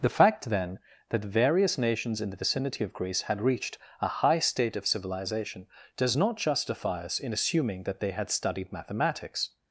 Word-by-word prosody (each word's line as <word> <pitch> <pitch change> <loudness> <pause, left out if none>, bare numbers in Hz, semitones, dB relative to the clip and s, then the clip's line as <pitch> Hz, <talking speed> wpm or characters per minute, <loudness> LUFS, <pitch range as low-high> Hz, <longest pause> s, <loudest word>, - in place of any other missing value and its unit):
The - - +4
fact 205 - +5
then 95 -3 -2 0.3
that 115 -3 -1
various 135 - +4
nations 115 -2 0
in 105 -2 -3
the 95 - -11
vicinity 130 +6 0
of 100 - -6
Greece 90 0 -2
had 105 -1 -2
reached 130 +1 0 0.2
a - - +2
high 165 - +3
state 120 -8 +2
of 100 -1 -5
civilization 95 0 -2 0.3
does 125 0 +2
not 210 - +2
justify 140 - -1
us 85 - -1
in 130 -5 -5
assuming 110 - +1
that 95 +1 -6
they 100 -2 -1
had 90 - -5
studied 95 0 -1
mathematics. - - -2
110 Hz, 180 wpm, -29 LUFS, 95-130 Hz, 0.3 s, fact